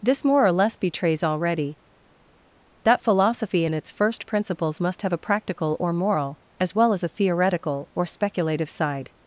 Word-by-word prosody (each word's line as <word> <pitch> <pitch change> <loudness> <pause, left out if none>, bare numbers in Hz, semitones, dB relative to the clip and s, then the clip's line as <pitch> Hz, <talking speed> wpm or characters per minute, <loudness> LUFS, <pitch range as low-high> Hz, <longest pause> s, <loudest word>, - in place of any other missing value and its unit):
This 265 +5 +2
more 280 0 +5
or 195 - +6
less 195 +5 +2
betrays 165 -3 -1
already, 155 -2 -1 1.1
that 235 +2 +5
philosophy 200 -3 +2
in 160 -1 -1
its 155 - -3
first 215 +2 -1
principles 180 -7 -2
must 180 +2 -1
have 190 -3 -2
a 170 - 0
practical 175 -5 -2
or 175 -1 0
moral, 170 -6 -1 0.2
as 185 -1 +1
well 225 +2 +4
as 190 -3 -1
a 170 - -1
theoretical 175 -6 -1
or 180 - 0
speculative 165 -5 -1
side. 145 -4 -2
175 Hz, 170 wpm, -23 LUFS, 160-205 Hz, 1.1 s, or